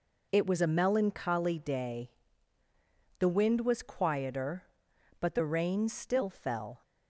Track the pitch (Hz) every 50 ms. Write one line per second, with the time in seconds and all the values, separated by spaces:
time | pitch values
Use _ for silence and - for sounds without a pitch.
0 | _ _ _ _ _ _ - 202 - 185 185 165 175 156 156 175 180 190 208 220
1 | 214 208 - - - 180 175 175 175 175 170 160 147 151 139 127 127 123 120 120
2 | 123 - _ _ _ _ _ _ _ _ _ _ _ _ _ _ _ _ _ _
3 | _ _ _ _ 180 180 170 196 208 226 233 233 226 247 240 - - - - -
4 | 185 165 147 139 135 131 123 135 131 139 175 185 - _ _ _ _ _ _ _
5 | _ _ _ _ - 175 - 165 165 147 160 165 170 180 185 202 220 226 - -
6 | - _ 247 262 220 190 - - - 135 120 110 107 107 123 - _ _ _ _
7 | _